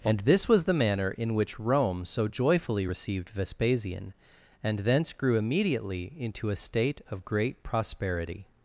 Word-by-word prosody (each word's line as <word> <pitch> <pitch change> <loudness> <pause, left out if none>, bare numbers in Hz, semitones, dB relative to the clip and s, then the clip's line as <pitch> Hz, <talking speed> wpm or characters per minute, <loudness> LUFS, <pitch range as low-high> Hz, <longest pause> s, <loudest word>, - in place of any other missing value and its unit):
And 110 -2 +2
this 195 - +5
was 215 -6 +7
the 185 - +2
manner 100 - +2
in 115 +1 -3
which 105 +1 -1
Rome 110 -7 +1
so 105 +5 0
joyfully 120 - +1
received 90 0 -3
Vespasian, 100 -1 -2 0.5
and 105 -1 -1
thence 130 +10 +2
grew 125 -4 +1
immediately 115 - -1
into 110 -3 -5
a 100 - -2
state 120 +9 -1
of 95 -4 -9
great 110 +5 -2
prosperity. 95 -5 -3
110 Hz, 155 wpm, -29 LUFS, 95-125 Hz, 0.5 s, was